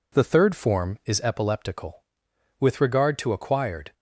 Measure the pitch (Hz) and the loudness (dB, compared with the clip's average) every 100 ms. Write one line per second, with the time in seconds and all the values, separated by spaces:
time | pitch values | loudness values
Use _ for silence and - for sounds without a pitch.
0 | _ - 127 160 202 180 117 95 90 101 | _ 0 4 4 4 2 0 0 -2 -6
1 | - 107 120 - 104 107 - - 82 - | -6 -2 -2 -2 -2 -2 -6 -10 -12 -14
2 | _ _ _ _ _ _ 131 - 135 131 | _ _ _ _ _ _ 0 2 2 2
3 | 147 147 123 101 - 135 127 82 73 _ | 2 0 -4 -4 -2 -2 -2 -8 -12 _